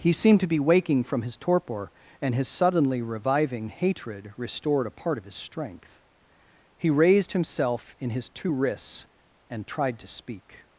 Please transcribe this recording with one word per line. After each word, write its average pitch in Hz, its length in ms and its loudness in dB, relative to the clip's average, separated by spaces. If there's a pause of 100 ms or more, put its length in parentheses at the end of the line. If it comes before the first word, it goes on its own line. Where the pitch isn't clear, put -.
He 170 120 4
seemed 214 260 6
to 185 80 0
be 160 120 0
waking 151 440 4
from 123 180 -2
his 117 160 -8
torpor; 117 540 -2 (300)
and 131 120 -2
his 131 140 -2
suddenly 147 560 2
reviving 117 680 -2
hatred 104 640 -4
restored 127 520 -2
a 101 40 -8
part 151 280 -4
of 92 60 -14
his 101 100 -14
strength. - 680 -12 (760)
He - 140 0
raised 175 440 6
himself 135 680 -2
in 127 100 -4
his 117 180 -4
two - 240 -6
wrists 131 580 -4 (420)
and 107 180 -8
tried 131 320 -4
to - 80 -14
speak. - 560 -14 (140)